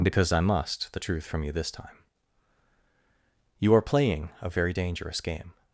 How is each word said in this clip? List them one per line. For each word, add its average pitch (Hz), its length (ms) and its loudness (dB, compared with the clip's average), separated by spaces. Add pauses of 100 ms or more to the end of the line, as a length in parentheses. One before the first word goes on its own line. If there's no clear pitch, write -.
"Because 92 300 4
I 85 80 4
must 90 540 0
the - 60 -6
truth 80 260 -4
from 80 180 -6
you 73 80 -6
this 82 200 -4
time. - 260 -18 (1600)
You 104 160 6
are 110 60 8
playing 98 480 0 (120)
a 90 80 -6
very 87 240 0
dangerous 87 480 -6
game." 85 320 -10 (220)